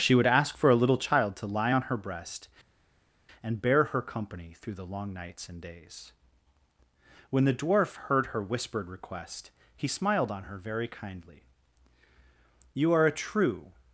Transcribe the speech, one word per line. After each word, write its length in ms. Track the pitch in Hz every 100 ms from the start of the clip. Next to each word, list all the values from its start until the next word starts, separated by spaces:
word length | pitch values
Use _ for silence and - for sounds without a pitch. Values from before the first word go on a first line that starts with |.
She 140 | -
would 100 | 127
ask 320 | 120 127 147 -
for 140 | 147
a 40 |
little 220 | 120 123 127
child 380 | - 147 104
to 100 | 98
lie 280 | 104 104 113
on 100 | 131
her 140 | - 117
breast, 500 | 98 87 - - - _ _ _ _ _ _ _ _ -
and 180 | 113 110
bear 220 | 123 143
her 180 | 147 131
company 540 | - 117 101 90 82 85
through 140 | -
the 140 | 98 90
long 260 | 98 101
nights 340 | 92 87 - -
and 140 | 87
days. 520 | 87 85 - - - _ _ _ _ _ _ _ _ _ _ - _
When 160 | 135
the 80 | 135
Dwarf 440 | 131 151 208 175 - -
heard 200 | 135 127
her 140 | 113
whispered 460 | 98 - - 110 90
request, 640 | 92 - 90 - - - _ _ _
he 100 | 139
smiled 440 | - 196 202 117
on 140 | 98
her 120 | 95 98
very 300 | 98 113 117
kindly. 560 | - 104 92 82 73 _ _ _ _ _ _ _ _ _ _ _ _ _
'You 180 | 135 160
are 120 | 165
a 80 | 156
true 640 | 151 - 214 170 87 78 - _